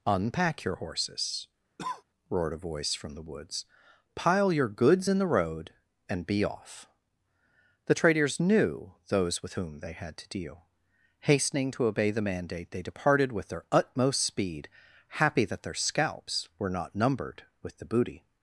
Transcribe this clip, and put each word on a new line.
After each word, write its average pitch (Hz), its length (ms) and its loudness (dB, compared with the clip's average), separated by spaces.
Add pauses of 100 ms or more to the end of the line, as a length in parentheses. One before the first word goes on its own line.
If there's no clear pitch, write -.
"Unpack 117 580 0
your 92 140 -4
horses," - 680 -6 (840)
roared 82 240 0
a 80 40 -8
voice 78 360 -6
from 73 220 -10
the 80 60 -12
woods, 76 440 -12 (500)
"pile 196 340 2
your 143 200 2
goods 180 400 6
in 196 100 2
the 196 80 2
road, 85 480 0 (340)
and 92 160 -2
be 101 200 2
off." - 420 -8 (1000)
The 156 80 4
traders 156 440 4
knew 156 560 2 (140)
those 90 340 0
with - 120 -12
whom 80 280 -6
they 82 140 -10
had 80 240 -12
to - 100 -18
deal. 76 400 -10 (540)
Hastening 135 500 2
to 123 140 0
obey 107 260 2
the 110 100 -2
mandate, 90 500 -6
they 92 100 -8
departed 139 500 2
with 95 160 -6
their 85 240 -8
utmost 135 500 2
speed, 82 460 -4 (400)
happy 151 380 2
that - 180 -8
their 87 100 -8
scalps - 840 -4
were 98 120 -2
not 90 260 -4
numbered 110 500 -2 (160)
with - 160 -12
the - 80 -14
booty. 113 400 -2 (160)